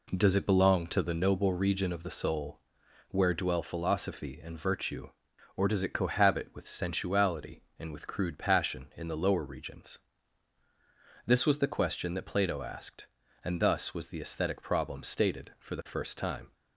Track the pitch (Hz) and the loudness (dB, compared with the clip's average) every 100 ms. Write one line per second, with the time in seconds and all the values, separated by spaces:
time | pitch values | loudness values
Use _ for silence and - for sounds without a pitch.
0 | - 90 101 95 - 95 95 92 82 - | -6 4 4 4 4 6 6 4 2 0
1 | 87 82 95 95 98 90 98 95 92 85 | 0 2 2 2 2 2 0 2 -2 -2
2 | 85 - 87 80 73 - _ _ _ - | -6 -2 0 -2 -4 -12 _ _ _ -20
3 | _ 95 92 87 90 87 - 85 85 98 | _ 2 4 4 2 0 -2 -2 2 2
4 | - - - 78 82 82 95 95 - 73 | 0 -4 -8 -8 -10 -4 -2 0 -2 -6
5 | - _ _ _ - - 98 104 95 - | -10 _ _ _ -14 0 2 2 0 -2
6 | 87 - 101 82 - - - - 90 85 | -2 4 4 4 -6 -10 -6 -2 -2 -2
7 | 90 98 101 80 76 78 _ - 82 76 | 0 2 2 0 -8 -16 _ -12 -10 -8
8 | - - 90 78 - 92 82 73 67 - | -8 -2 -2 -2 2 2 2 -8 -12 -8
9 | 82 80 95 92 69 78 - - - - | -6 0 2 2 -2 -10 -12 -14 -14 -16
10 | _ _ _ _ _ _ _ _ _ _ | _ _ _ _ _ _ _ _ _ _
11 | - - - 123 156 143 143 - 85 - | -20 -14 0 2 4 2 0 0 -2 0
12 | 87 90 - 101 92 73 60 50 - - | -4 -4 -2 0 0 -2 -6 -8 -12 -14
13 | - _ _ _ 90 87 101 82 - 85 | -20 _ _ _ -4 2 2 2 0 -2
14 | - 80 73 - 87 78 - 87 76 69 | -6 -6 -4 -2 -2 -4 -2 -2 -2 -4
15 | - - 101 69 - - - 80 - - | -2 2 2 0 -12 -20 -8 -8 -6 -6
16 | - - 92 64 60 _ _ | -4 -4 -4 -6 -12 _ _